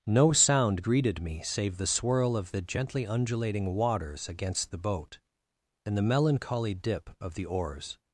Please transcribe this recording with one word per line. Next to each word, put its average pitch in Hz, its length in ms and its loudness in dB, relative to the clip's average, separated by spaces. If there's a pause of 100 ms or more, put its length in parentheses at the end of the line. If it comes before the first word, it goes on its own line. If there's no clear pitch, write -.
No 135 280 6
sound 120 480 4
greeted 113 420 2
me 82 220 -6
save 98 340 -2
the 95 80 -2
swirl 123 500 2
of 95 140 -4
the 98 120 -4
gently 131 440 -4
undulating 110 720 0
waters 98 520 -2
against 95 440 -4
the - 60 -8
boat, 92 420 -4 (680)
and 104 100 0
the 101 60 2
melancholy 123 720 2
dip 95 460 -4
of 90 160 -10
the 98 100 -4
oars. 80 540 -6 (140)